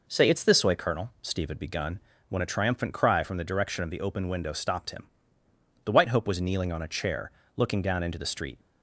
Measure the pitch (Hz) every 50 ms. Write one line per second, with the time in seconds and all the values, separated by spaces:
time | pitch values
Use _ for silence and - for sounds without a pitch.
0 | _ _ - - 147 110 - - - - 208 - - 98 90 - - 90 80 78
1 | 101 120 _ _ - - - 92 80 76 80 76 - 78 - 82 76 76 90 104
2 | _ _ _ _ _ _ - 92 90 87 - 101 101 117 123 - - 92 - -
3 | - 120 101 82 80 - 95 87 82 78 95 98 101 - - - 87 80 87 -
4 | 90 98 - 101 95 90 92 90 82 78 78 - - - 90 87 - - - -
5 | - _ _ _ _ _ _ _ _ _ _ _ _ _ _ _ _ 107 104 131
6 | 175 123 120 117 107 104 95 87 90 92 95 95 92 90 85 80 80 78 - -
7 | - 98 76 57 50 - _ _ _ _ _ - 123 - - 101 90 95 92 90
8 | 87 85 82 78 71 - - - 80 67 60 _ _ _ _ _